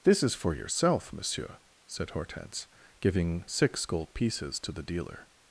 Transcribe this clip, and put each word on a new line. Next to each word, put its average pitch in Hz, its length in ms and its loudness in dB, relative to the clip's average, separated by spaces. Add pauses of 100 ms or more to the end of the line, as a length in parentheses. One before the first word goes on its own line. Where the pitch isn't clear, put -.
"This 202 200 8
is 123 100 4
for 82 220 0
yourself, 135 580 0
monsieur," - 460 -6 (280)
said - 260 -6
Hortense, - 560 -8 (340)
giving 87 440 2
six - 380 2
gold 80 320 -4
pieces 98 460 -2
to - 140 -8
the 76 100 -8
dealer. - 460 -6 (220)